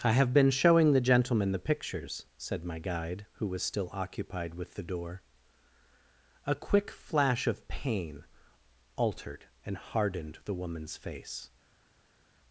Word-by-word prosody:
"I 115 -2 +5
have 125 0 +5
been 135 -1 +8
showing 155 +3 +7
the 130 -2 +4
gentleman 120 -5 +5
the 95 - -1
pictures," 150 - -3
said 60 +6 -5
my 80 -2 -5
guide, 90 +3 -5
who - - -4
was 95 -2 -3
still 100 -3 -1
occupied 90 -3 -5
with 90 0 -8
the - - -6
door. 85 +1 -6 1.3
A 145 - +3
quick 200 +8 +2
flash 140 -6 +1
of - - -3
pain 85 - -4 0.7
altered 70 +4 -3 0.2
and - - -5
hardened 90 -8 -3
the 100 - -3
woman's 85 -3 -6
face. - - -9
95 Hz, 140 wpm, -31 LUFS, 85-130 Hz, 1.3 s, been